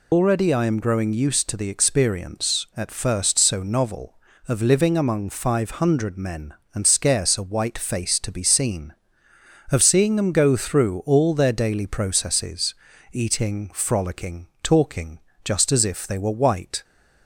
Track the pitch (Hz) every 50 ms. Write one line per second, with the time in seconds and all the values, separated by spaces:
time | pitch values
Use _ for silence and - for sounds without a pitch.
0 | _ _ 165 175 180 196 196 190 196 175 143 120 117 113 110 107 101 117 117 113
1 | 110 107 107 113 135 143 135 - - - - 101 107 98 98 - - - - 143
2 | 131 113 98 87 82 78 - _ - - - - - _ _ 120 107 - - -
3 | - 127 117 101 95 - - - - - 113 98 95 98 110 127 131 110 101 73
4 | 65 - _ _ _ _ _ _ - - 123 104 113 120 139 135 170 170 170 165
5 | 147 127 110 104 101 95 - - - 127 117 117 113 - - - 165 175 165 131
6 | 107 104 92 95 95 95 85 78 76 76 - _ _ _ _ 104 104 - - -
7 | - 139 135 107 90 - - - 98 92 101 110 110 120 _ - - - 120 92
8 | 90 - - - - - 92 92 90 - - - 139 120 95 82 73 76 - _
9 | _ _ _ _ _ _ _ _ _ - - - _ - 143 127 - - - 185
10 | 208 214 214 214 202 190 156 160 147 143 131 120 - - - 147 123 101 90 90
11 | - 147 139 143 156 170 160 147 143 131 117 107 117 110 107 104 101 - - -
12 | 104 95 92 - - 87 - - - 90 82 87 - - - _ _ - - -
13 | - - - 127 117 110 - - 117 104 101 104 104 98 - - - - 123 101
14 | 95 90 87 - - 92 85 85 87 _ _ _ - - 160 160 143 - - -
15 | 82 80 78 - _ _ _ _ _ - 104 92 - - 139 123 107 101 87 -
16 | - - 101 95 95 107 107 113 135 131 107 92 92 _ - - - _ _ _
17 | _ _ _ _ _